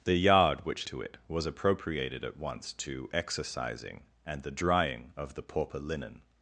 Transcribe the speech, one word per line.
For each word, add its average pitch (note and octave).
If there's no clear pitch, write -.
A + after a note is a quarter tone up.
The F#2
yard F2+
which -
to B1+
it -
was D#2+
appropriated C#2+
at A#1+
once C#2+
to C2
exercising A#1
and D2
the C#2+
drying D2
of D2
the -
pauper D2
linen. C#2+